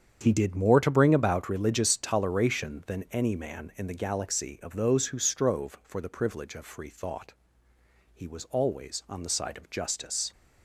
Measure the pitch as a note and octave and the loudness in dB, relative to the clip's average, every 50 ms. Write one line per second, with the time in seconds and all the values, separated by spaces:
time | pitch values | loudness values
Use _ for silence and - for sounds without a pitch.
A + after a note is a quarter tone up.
0 | _ _ _ _ - A#2 G#2 A2 G#2+ F#2+ F2+ F#2+ F#2+ G#2 A#2+ C#3 - D3+ C3+ C3+ | _ _ _ _ 4 4 4 6 2 2 0 2 6 8 8 8 8 6 6 6
1 | C#3 D3 D#3 C#3 A#2 G2 F2 F#2 - - G2 F#2+ G#2 A2+ A2+ A#2 A2 - - - | 6 8 6 6 4 4 2 2 0 -4 -4 0 0 2 2 2 2 2 0 0
2 | - - A2+ G#2+ G2 F#2 F2+ G2 A2+ B2+ B2+ - - D2+ D2 D2 D#2 - F#2+ F#2+ | 0 0 0 2 2 2 2 2 2 2 2 -2 -4 -6 -10 -10 -8 -6 -6 -6
3 | F#2 _ - A#2+ A#2+ A#2 G2+ E2 D#2+ D2+ D2 C#2 D#2 D#2 - - G2 F2+ F2 F2 | -6 _ -2 0 0 0 0 -2 -6 -10 -10 -12 -12 -14 -10 -8 -8 -8 -6 -6
4 | G2+ G2 G2+ G2 F#2+ - - - - C2 C#2 - - E2+ E2+ G2+ A2 A#2+ C3 C3 | -4 -2 -2 -4 -2 -4 -4 -6 -6 -8 -12 -14 -14 -10 -4 0 2 4 4 4
5 | C3 - - A#2+ - - - - C#3 B2+ G2+ D2 C#2 C#2 - - _ _ - G2 | 2 -2 -4 -2 -2 -2 0 2 0 0 2 0 -6 -8 -12 -18 _ _ -10 -8
6 | E2+ F2+ - - A#2+ G#2+ - - C#2+ C#2 - E2 D#2+ - - - D#2 D2 - - | -8 -8 -4 -2 -2 -2 -2 -6 -10 -10 -12 -14 -14 -14 -14 -12 -14 -14 -12 -8
7 | - F2+ D2+ - - - - _ _ _ _ _ _ _ _ _ _ _ _ _ | -8 -6 -6 -8 -10 -16 -20 _ _ _ _ _ _ _ _ _ _ _ _ _
8 | _ _ _ _ F#2 D#2+ D#2+ E2 - _ - B2+ C3+ B2+ D2+ C2 C2 C#2 - - | _ _ _ _ -12 -10 -10 -12 -12 _ -2 0 0 0 -2 -4 -10 -10 -10 -12
9 | _ - G2 F2+ E2+ F2 - - - C2+ - - D#2+ _ - - F2 - - - | _ -10 -10 -8 -4 -4 -4 -4 -4 -6 -8 -12 -14 _ -6 -6 -4 -4 -4 -6
10 | - - - - - - - _ _ _ _ _ | -6 -6 -4 -4 -4 -6 -8 _ _ _ _ _